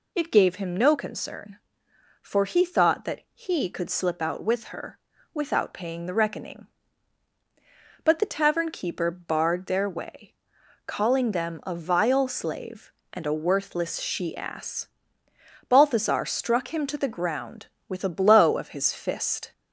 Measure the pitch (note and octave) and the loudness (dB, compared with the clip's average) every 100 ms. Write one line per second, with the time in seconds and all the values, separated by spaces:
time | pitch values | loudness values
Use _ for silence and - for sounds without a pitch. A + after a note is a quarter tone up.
0 | _ G4 D#4+ G#3+ F#3 F3+ F#3 F3 C4 - | _ -4 4 6 6 2 -4 2 4 4
1 | - - - D#2 - G3 _ _ _ _ | -2 -8 -8 -10 -14 -20 _ _ _ _
2 | _ _ - G3+ G3 F4 F4 - F3 - | _ _ -2 -2 2 2 2 4 4 2
3 | - - _ _ - E4+ G3 - E3+ - | -6 -8 _ _ -2 -2 -2 -4 -6 -2
4 | F3+ F3 D#3+ - F3+ A#3+ - - - - | -2 -2 -4 -2 -2 -2 -4 -12 -12 -14
5 | _ _ _ - C#4+ - - - E3+ E3+ | _ _ _ -6 -2 -2 -2 -8 -8 -6
6 | E3+ F#3+ G#3+ F3+ - - - _ _ _ | -4 0 0 -2 -12 -16 -20 _ _ _
7 | _ _ _ _ _ _ _ _ - - | _ _ _ _ _ _ _ _ -20 -2
8 | - D#4+ - - D4+ D#4 E4 - F3 E3 | 0 2 0 2 2 2 -4 -4 -8 -2
9 | E3+ F3+ E3+ D#3 D#3+ F3+ F#3 F#3 G3+ E3 | -4 -4 -2 0 2 0 -2 -2 -2 -4
10 | - - - _ _ _ _ _ - - | -10 -14 -20 _ _ _ _ _ -12 0
11 | A3 C4 A#3+ F3+ E3+ E3 - E3+ D#3+ F3 | 2 2 2 0 -4 -6 -6 -6 0 2
12 | A3 C4+ C4 - E3 - - - - _ | 4 2 0 -2 -4 -4 -8 -12 -18 _
13 | _ - D#3 D#3 D#3+ G3 F#3+ F3 E3+ - | _ -6 -4 0 2 0 0 -6 -4 -4
14 | - - E3+ - - G1+ - - - _ | -6 -4 -4 -4 -8 -8 -10 -10 -12 _
15 | _ _ _ _ - - _ C4 D4 A3 | _ _ _ _ -20 -20 _ 6 6 4
16 | - C3 - - - A#3+ C4 D#4+ C#4+ C#4+ | 0 -2 -2 -6 -2 -2 0 -4 -4 -2
17 | C4 A3 E3+ D3 A#2+ - - _ _ F#3 | -4 -2 -4 -4 -8 -14 -20 _ _ -4
18 | F#3+ F3 F#3+ G#3+ E3 - D3+ C#3+ - - | -4 2 8 8 8 2 -4 -4 -4 -4
19 | - D#3+ - - - _ _ | -6 -4 -6 -6 -10 _ _